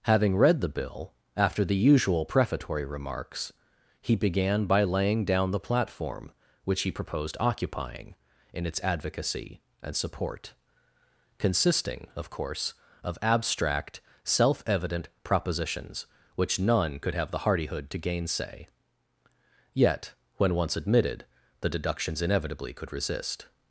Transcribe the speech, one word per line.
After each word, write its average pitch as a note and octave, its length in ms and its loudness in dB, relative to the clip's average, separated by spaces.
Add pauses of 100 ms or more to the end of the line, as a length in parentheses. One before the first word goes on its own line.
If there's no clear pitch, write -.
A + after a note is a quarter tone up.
Having G#2 320 4
read C#3 240 6
the E2+ 80 0
bill, C#2+ 440 -6 (240)
after G2+ 260 2
the F#2+ 120 2
usual G2 500 6
prefatory D#2+ 600 0
remarks, C#2 680 -8 (480)
he A#2 140 2
began G2 500 2
by G2 180 4
laying G2 420 2
down F#2+ 260 2
the G2 80 0
platform F2+ 720 -4 (320)
which F#2+ 180 0
he F#2+ 100 0
proposed D#2 480 -4
occupying E2+ 760 -4 (360)
in F2 140 -4
its E2 140 -2
advocacy D#2 840 -4 (220)
and - 120 -6
support, - 580 -6 (840)
consisting, - 800 0
of - 160 -8
course, - 420 -6 (300)
of F2 180 -4
abstract, G2 800 0 (220)
self - 420 4
evident E2+ 420 0 (160)
propositions, - 840 -2 (280)
which - 240 0
none F#2 380 2
could F2 160 -4
have E2 160 -2
the - 120 -4
hardihood D#2+ 500 0
to F#2+ 80 -6
gainsay, E2+ 680 -4 (1040)
yet, G#2 400 2 (240)
when F2+ 180 4
once E2+ 200 0
admitted, E2 500 2 (360)
the E2+ 80 0
deductions D#2+ 540 -2
inevitably D2 500 0
could - 180 -10
resist. - 540 -6 (240)